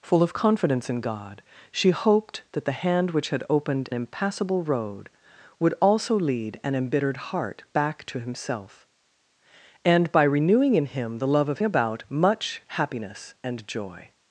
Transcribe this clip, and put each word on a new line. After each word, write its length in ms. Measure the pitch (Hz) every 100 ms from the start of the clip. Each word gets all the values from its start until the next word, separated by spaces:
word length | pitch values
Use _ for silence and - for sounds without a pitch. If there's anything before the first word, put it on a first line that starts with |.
Full 220 | - 170
of 100 | 170
confidence 560 | - 214 220 160 127 -
in 100 | 120
God, 420 | 117 110 101 101 _ - -
she 200 | - 190
hoped 520 | 165 226 214 214 - _
that 140 | -
the 60 | -
hand 400 | 131 180 180 180
which 180 | 160 -
had 140 | 139 -
opened 400 | 147 147 135 131
impassable 680 | 123 120 - 196 - 190 185
road 460 | 156 127 107 101 104 _ _ - - _
would 140 | 165 -
also 380 | 196 214 - 214
lead 420 | 160 123 110 -
an 100 | 143
embittered 440 | 135 127 139 139 127
heart 460 | - 185 110 - -
back 320 | 147 147 156 -
to 140 | 131
himself, 680 | 120 123 - 117 98 - _ _ _ _ _ _ _ - - _
and 280 | 175 175 170
by 120 | 160
renewing 500 | 147 143 160 226 277
in 120 | 202 143
him 320 | 139 113 113
the 100 | 135
love 200 | 147 143
of 120 | 143
about 400 | 214 156 113 110 -
much 520 | 143 180 220 - - _
happiness 640 | - 147 123 101 98 - _
and 240 | 127 120 104
joy. 440 | 117 98 85 80 _ _